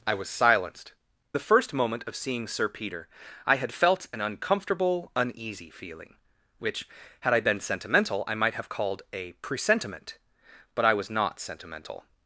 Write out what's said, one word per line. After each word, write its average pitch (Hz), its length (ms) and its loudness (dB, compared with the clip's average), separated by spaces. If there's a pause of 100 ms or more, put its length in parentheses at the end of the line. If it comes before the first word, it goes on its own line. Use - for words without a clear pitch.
I 107 80 0
was 98 160 -6
silenced, 107 640 4 (400)
the - 60 0
first 240 320 4
moment 120 360 0
of 113 80 -10
seeing 120 320 -6
Sir 110 200 -2
Peter, 90 400 -8 (380)
I 135 100 6
had 123 160 -6
felt 180 400 4
an 113 80 -10
uncomfortable, 180 960 0
uneasy 113 560 -4
feeling, 82 440 -14 (440)
which, - 300 -4 (320)
had 120 140 4
I 117 60 6
been 104 200 2
sentimental, 104 680 0
I 110 80 -4
might 110 200 0
have - 140 -8
called 98 340 -2 (100)
a 92 220 -8
presentiment, - 840 -2 (560)
but 113 100 0
I 110 100 6
was 98 160 -2
not 110 280 0
sentimental. 78 680 -12 (220)